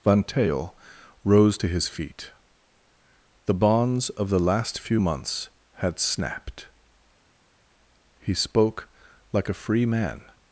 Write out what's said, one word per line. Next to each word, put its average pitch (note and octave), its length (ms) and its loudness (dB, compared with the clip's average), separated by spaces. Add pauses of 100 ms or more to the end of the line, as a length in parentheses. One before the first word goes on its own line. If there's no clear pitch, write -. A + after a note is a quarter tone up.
Van G2+ 200 4
Teyl E2 500 -2 (500)
rose G#2 340 6
to G#2+ 100 -4
his E2+ 220 -2
feet. - 420 -12 (1160)
The G2+ 80 0
bonds A#2 560 2
of G2+ 180 -4
the G2 100 2
last F#2+ 400 0
few A2 220 -2
months D#2 500 -4 (260)
had F2 240 -4
snapped. - 720 -6 (1500)
He G2 140 -2
spoke - 540 -2 (440)
like G2+ 160 -2
a F#2+ 60 -4
free A#2 320 0
man. A2+ 360 -4 (280)